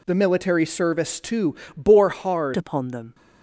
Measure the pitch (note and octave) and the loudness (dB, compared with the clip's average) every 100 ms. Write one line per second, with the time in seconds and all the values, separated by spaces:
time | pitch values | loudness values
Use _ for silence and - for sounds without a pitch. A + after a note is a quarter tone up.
0 | - F3+ G3 F3+ F#3 E3+ D#3+ - E3+ E3 | -2 0 2 2 0 0 -2 -2 -2 -2
1 | D#3 - - A#3 F3 - - - C#3+ G#3 | -6 -8 -6 -2 -2 -4 -18 -4 6 6
2 | F#3+ - F#3+ F3 C#3+ F3+ - D3 B2+ B2 | 6 0 -4 -2 -2 -4 -4 -6 -6 -10
3 | A2+ _ _ _ | -14 _ _ _